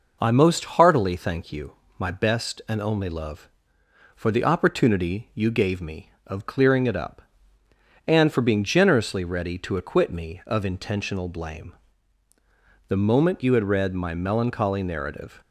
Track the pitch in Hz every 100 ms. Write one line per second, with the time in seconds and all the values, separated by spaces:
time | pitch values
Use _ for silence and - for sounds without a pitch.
0 | _ _ 113 123 165 165 - - 170 151
1 | 92 87 104 85 - 73 67 _ _ _
2 | 90 90 110 117 - - - 110 104 107
3 | 95 82 78 76 - _ _ _ _ _
4 | _ _ 113 110 139 165 175 - 135 98
5 | 87 98 - - 110 113 95 92 80 78
6 | - _ - 98 - - 135 131 123 92
7 | 65 - _ _ _ _ _ _ _ _
8 | - 160 156 143 117 104 101 170 196 131
9 | - 98 87 90 87 90 - 92 - 90
10 | - 82 82 80 - 110 98 92 - 104
11 | - 95 90 85 80 78 82 - _ _
12 | _ _ _ _ _ _ _ _ _ 98
13 | 104 127 170 185 127 120 98 98 95 92
14 | 87 82 92 110 120 - 101 98 92 80
15 | 71 - - - _